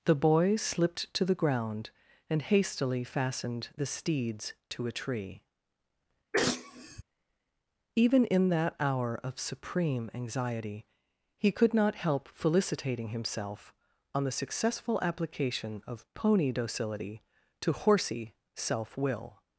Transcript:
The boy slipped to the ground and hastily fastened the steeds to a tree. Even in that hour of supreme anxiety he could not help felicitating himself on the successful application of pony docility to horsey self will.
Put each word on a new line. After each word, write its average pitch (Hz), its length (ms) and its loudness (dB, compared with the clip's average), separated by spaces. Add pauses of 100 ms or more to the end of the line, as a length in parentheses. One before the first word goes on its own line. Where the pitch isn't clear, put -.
The 165 100 6
boy 160 400 4
slipped - 580 -2
to - 120 0
the 185 100 2
ground 113 560 0 (360)
and 160 140 0
hastily 135 600 0
fastened 120 720 -4
the 143 100 -4
steeds 123 680 -4 (160)
to 120 180 -6
a 117 40 -4
tree. 98 520 -6 (2500)
Even 240 320 6
in 185 240 4
that 165 280 0
hour 127 440 0
of 131 160 -6
supreme 135 760 -4
anxiety 117 720 -4 (520)
he 202 140 4
could 226 220 4
not 214 220 4
help 143 340 0
felicitating 139 800 0
himself 104 640 -6 (400)
on 139 120 0
the 135 60 0
successful - 720 -2
application 127 840 -4
of 120 260 -10
pony 196 400 4
docility 110 680 -4 (380)
to 156 120 0
horsey 123 640 0 (200)
self - 420 -4
will. 120 440 -4 (180)